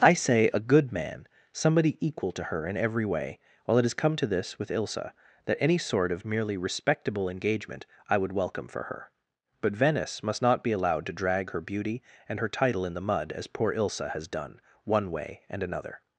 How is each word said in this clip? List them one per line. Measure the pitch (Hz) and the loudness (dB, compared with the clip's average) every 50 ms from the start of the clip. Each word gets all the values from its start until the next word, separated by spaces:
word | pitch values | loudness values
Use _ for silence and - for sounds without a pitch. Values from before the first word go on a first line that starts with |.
| - | 10
I | 147 175 | 8 6
say | - - - 123 110 113 - | 6 4 4 6 6 6 6
a | - 107 | 4 0
good | 110 117 135 156 147 123 | 4 6 6 6 6 4
man, | 104 87 76 - - - - _ _ _ _ _ _ | -2 -2 -2 -4 -6 -10 -16 _ _ _ _ _ _
somebody | - - 160 156 165 160 160 - _ | 2 2 4 4 6 4 4 2 _
equal | 165 160 - - - 95 | -2 -2 -2 -2 -4 -4
to | - - 85 | -4 -4 -6
her | - - 82 78 | -4 -4 -4 -2
in | 87 101 | -2 -2
every | 90 110 110 110 117 110 | -2 -2 0 0 0 0
way; | 101 87 78 67 67 - _ _ _ _ _ _ | 0 0 -2 -2 -6 -8 _ _ _ _ _ _
while | - 110 | 2 4
it | 123 120 | 4 4
has | 120 - | 2 0
come | - - 156 156 | 0 0 0 0
to | - 139 | 0 0
this | 107 95 87 95 - - | 0 0 -2 -2 -4 -8
with | - 104 - | -8 -6 -2
Ilsa, | 80 107 104 - - - - - _ _ _ - _ _ _ | -2 -2 -2 -2 -6 -8 -8 -10 _ _ _ -20 _ _ _
that | - 104 - | -4 -2 0
any | 135 151 175 | 2 2 2
sort | 170 - - - 101 90 90 | 0 0 0 0 0 2 0
of | 87 92 - | -2 -4 -4
merely | 110 110 110 110 107 101 | -4 -2 -2 -2 -2 -2
respectable | 92 87 101 - - _ 135 151 _ _ 127 104 101 95 90 | -2 -4 -4 -4 -2 _ -2 -2 _ _ -4 -2 -2 -4 -4
engagement | 90 92 - 104 110 107 - - - 69 - _ _ _ _ - | -4 -2 -2 0 -2 -2 -4 -10 -12 -14 -14 _ _ _ _ 0
I | 104 | 0
would | 104 95 92 | 0 0 0
welcome | 92 98 92 87 - - 65 | 0 -2 -2 -2 -4 -10 -12
for | - - 58 - | -8 -8 -10 -8
her. | - - - - - _ _ _ _ _ _ _ _ _ _ | -8 -10 -12 -12 -18 _ _ _ _ _ _ _ _ _ _
But | - 107 101 | -2 -2 2
Venice | 104 135 151 151 117 82 - - - - | 2 2 2 2 0 -2 -4 -8 -6 -4
must | 107 107 - | -4 -2 2
not | 123 120 123 - - | 2 2 2 2 2
be | 120 | 0
allowed | 107 95 90 87 82 76 80 | 0 2 2 2 0 0 -2
to | - 87 | -6 -6
drag | 85 95 92 92 95 95 - | -2 0 0 0 0 -2 -2
her | - 87 | -6 -8
beauty | 78 - 98 101 104 107 113 127 _ - - - _ | -6 -4 -6 -4 -4 -4 -6 -6 _ -18 -20 -20 _
and | - 110 101 | -8 -4 -4
her | 113 107 | -4 -4
title | - - 135 127 113 95 92 | 0 0 0 0 2 0 -2
in | 90 85 | -4 -4
the | 87 | -4
mud | 92 104 101 80 76 78 | -2 0 0 -2 -2 -4
as | - - 85 | -8 -10 -10
poor | - - - 117 101 - | -10 -4 -2 0 0 2
Ilsa | 113 107 95 - - 73 73 | 0 0 -2 -2 -4 -8 -6
has | - 76 80 | -6 -8 -8
done | 87 - 80 73 64 - - _ _ _ _ _ | -6 -6 -6 -6 -8 -14 -20 _ _ _ _ _
one | 104 107 107 101 90 | 0 0 0 0 0
way | 82 76 - - - - _ _ | -6 -6 -6 -8 -12 -16 _ _
and | - 101 | -6 -6
another. | 95 90 85 78 - - - - _ _ _ | -4 -4 -4 -8 -8 -10 -14 -14 _ _ _